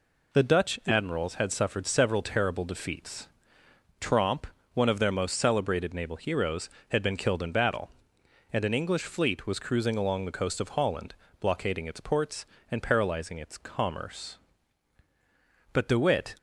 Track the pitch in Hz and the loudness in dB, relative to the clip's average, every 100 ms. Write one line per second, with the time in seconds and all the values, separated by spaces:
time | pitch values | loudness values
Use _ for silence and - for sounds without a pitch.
0 | _ _ _ 143 127 160 196 - - 110 | _ _ _ 2 6 4 4 -4 2 2
1 | 98 82 87 - 101 - 101 98 90 - | 2 -2 -2 -2 -4 0 0 0 0 2
2 | 120 110 - 113 98 87 87 90 - 80 | 4 2 0 0 0 -2 -4 -6 -6 -8
3 | - - - _ _ _ _ _ _ _ | -10 -16 -16 _ _ _ _ _ _ _
4 | - 120 95 139 - - _ - 120 104 | 2 4 4 0 -6 -18 _ 2 2 4
5 | 107 95 92 - 123 110 98 90 87 87 | 2 2 -2 2 2 2 2 0 -2 -6
6 | 82 80 - 160 85 82 - - _ 113 | -6 -6 -4 0 0 -2 -8 -16 _ 0
7 | 98 98 - 90 85 107 120 - - - | 0 0 0 0 0 2 0 0 -10 -18
8 | _ _ _ _ _ 110 104 120 170 175 | _ _ _ _ _ -2 0 0 0 -2
9 | - - 147 87 - 98 - 120 117 110 | -4 0 0 0 -4 -6 0 0 2 0
10 | 98 95 92 - 92 - - - 131 85 | 0 0 -4 -4 -4 -2 -4 0 0 -2
11 | - - _ _ 101 90 101 90 80 - | -10 -18 _ _ -2 0 -2 -4 -6 -10
12 | - 151 151 - - - _ 120 - 117 | -2 -2 -2 -10 -14 -20 _ -6 2 2
13 | 98 82 82 85 76 - - - 110 78 | 4 -2 -6 -10 -12 -16 -10 -2 -2 -2
14 | - - - - _ _ _ _ _ _ | -10 -12 -14 -16 _ _ _ _ _ _
15 | _ _ _ _ _ _ _ 131 - 120 | _ _ _ _ _ _ _ -2 2 4
16 | 170 104 - - | 4 2 0 -16